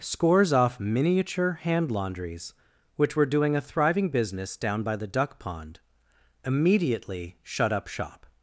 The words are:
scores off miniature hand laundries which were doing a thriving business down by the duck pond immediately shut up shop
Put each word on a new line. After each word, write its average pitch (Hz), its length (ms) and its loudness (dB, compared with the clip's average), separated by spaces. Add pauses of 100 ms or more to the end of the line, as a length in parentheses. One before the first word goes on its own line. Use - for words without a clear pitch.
scores 175 480 4
off 123 280 2
miniature 170 800 0
hand 165 300 0
laundries 90 640 -6 (400)
which 147 240 2
were 151 80 4
doing 147 320 2
a 143 40 0
thriving 170 480 0
business 95 460 -2
down 107 260 -2
by 110 140 -2
the 104 120 -6
duck 131 320 -2
pond 82 420 -10 (640)
immediately 131 960 0
shut 110 300 0
up 98 160 -4
shop - 360 -10 (180)